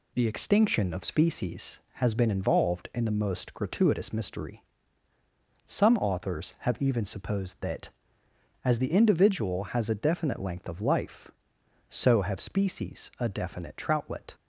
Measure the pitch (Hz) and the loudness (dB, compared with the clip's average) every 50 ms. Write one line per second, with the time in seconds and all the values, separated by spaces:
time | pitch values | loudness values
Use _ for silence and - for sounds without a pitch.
0 | _ _ _ 123 120 110 - - - - 202 214 220 208 - - 101 90 87 - | _ _ _ 0 0 0 0 -2 0 2 4 4 4 4 2 0 0 0 -2 -4
1 | - - - - 165 170 - - - 87 82 - - - - - _ _ _ - | -6 -2 2 2 2 2 2 -2 -4 -4 -6 -6 -8 -10 -10 -12 _ _ _ 0
2 | 131 120 110 117 120 113 101 98 95 120 151 180 120 87 90 - - - - 123 | 0 0 2 2 2 2 2 0 0 2 2 2 2 2 0 -2 -6 -8 -4 -2
3 | 117 110 107 104 104 101 92 - - - - - 107 92 - - 190 156 110 - | -2 0 0 0 0 0 -2 -4 -6 -12 -6 -6 -6 -6 0 2 2 2 2 0
4 | - - - 107 104 - - - 80 - 104 - _ _ _ _ _ _ _ _ | -2 -4 -4 -4 -4 -4 -6 -8 -8 -8 -12 -16 _ _ _ _ _ _ _ _
5 | _ _ _ _ _ _ _ _ _ _ _ _ _ - - - 196 226 247 196 | _ _ _ _ _ _ _ _ _ _ _ _ _ -8 0 4 4 4 4 4
6 | - 101 95 87 - 98 87 78 - - - _ - 127 120 - 139 135 127 120 | 2 0 0 0 -2 -4 -4 -4 -6 -8 -10 _ -2 -2 0 0 0 0 0 0
7 | 104 - - 110 - - 107 101 95 90 - _ - 90 80 - - - _ _ | -2 -2 -6 -8 -4 -4 -4 -2 -4 -6 -8 _ -4 -4 -4 -6 -8 -16 _ _
8 | _ _ _ _ _ _ _ _ _ _ _ _ _ 127 123 113 127 131 151 202 | _ _ _ _ _ _ _ _ _ _ _ _ _ 2 2 2 2 2 4 4
9 | 226 220 185 156 190 214 190 - 113 92 90 92 104 - - 123 107 110 110 101 | 6 6 6 6 4 4 4 2 -2 -2 0 -2 -4 -2 -2 -2 0 0 -2 0
10 | - 147 175 - - 143 - - 98 95 87 92 - - 85 87 104 127 160 143 | 0 0 0 2 -2 -2 -2 -2 -2 -4 -4 -4 -8 -8 -6 -2 0 0 0 0
11 | - - - - - - _ _ _ _ _ _ _ _ _ _ _ _ - - | -2 -6 -12 -20 -20 -20 _ _ _ _ _ _ _ _ _ _ _ _ -8 2
12 | - 127 120 107 92 90 101 - - - - 98 98 95 - - 101 87 - - | 4 4 4 4 4 0 -2 -2 -4 -2 0 0 0 0 -2 -4 -6 -6 -6 -10
13 | - - - - 123 110 92 110 92 90 - 92 87 71 - - - - 156 151 | -10 -12 -6 -4 -4 -4 -2 -2 -4 -4 -4 -8 -10 -10 -10 -8 -2 -2 -2 -2
14 | - - 85 - _ - - _ _ | -2 -6 -8 -8 _ -12 -20 _ _